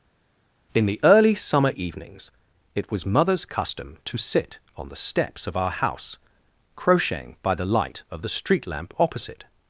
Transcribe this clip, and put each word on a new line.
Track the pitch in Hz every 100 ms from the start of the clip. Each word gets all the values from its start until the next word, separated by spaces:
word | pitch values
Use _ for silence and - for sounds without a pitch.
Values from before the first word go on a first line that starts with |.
| _ _ _ _ _ _ _
In | 117 104
the | 104
early | 156 214 220
summer | 208 - 147 139
evenings | 123 90 - 76 98 - _ _ _ _ -
it | -
was | 101
mother's | 95 117 170 190
custom | - - 87 - 67 80
to | - 117
sit | - 127 78 - _ -
on | 69
the | 71
steps | - - 143 - -
of | 87
our | 92
house, | - 127 65 - - _ _ _ _ _ -
crocheting | - 180 - 76 62 -
by | - 87
the |
light | 92 110 69 - _
of | 82
the | -
street | - - 190 -
lamp | 76 85 -
opposite. | 170 - - - - _